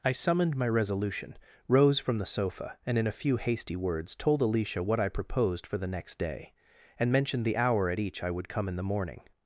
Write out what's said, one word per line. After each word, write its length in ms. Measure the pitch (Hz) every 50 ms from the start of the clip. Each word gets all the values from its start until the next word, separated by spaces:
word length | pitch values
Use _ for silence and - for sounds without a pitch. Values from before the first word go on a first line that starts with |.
| -
I 100 | 131 127
summoned 420 | - - 175 170 175 180 165 147
my 120 | 131 127
resolution, 680 | 117 113 113 107 98 101 98 104 101 92 - - - - - - - - - _
rose 320 | - 120 135 143 143 139 -
from 180 | - - 117
the 80 | 107 95
sofa, 540 | - - - 101 92 - - - - - _ _
and 100 | - 120
in 80 | 113 110
a 120 | 110 -
few 200 | - - 143 131
hasty 380 | 113 - 123 120 110 - - -
words 400 | 90 92 92 82 80 82 92 -
told 260 | - - 151 151 143
Alicia 400 | 131 110 110 113 107 - - 95
what 180 | 90 101 110 110
I 100 | 101 98
proposed 580 | - - 95 - - 131 120 95 90 85 -
for 100 | - -
the 100 | 95 95
next 300 | 92 92 87 - - -
day, 360 | - 87 80 69 57 - - _ _ _ _ _ _ - - _ -
and 120 | 120 120
mentioned 340 | 127 135 139 - - 123 113
the 120 | 117 -
hour 300 | 117 120 127 117 104 95 87
at 80 | 90 98
each 240 | 107 95 - - 92
I 80 | 90
would 180 | 87 90 92 -
come 180 | - 110 101
in 100 | 95 90
the 120 | 90 95 98
morning. 320 | 101 104 95 82 58 - - - _ _ _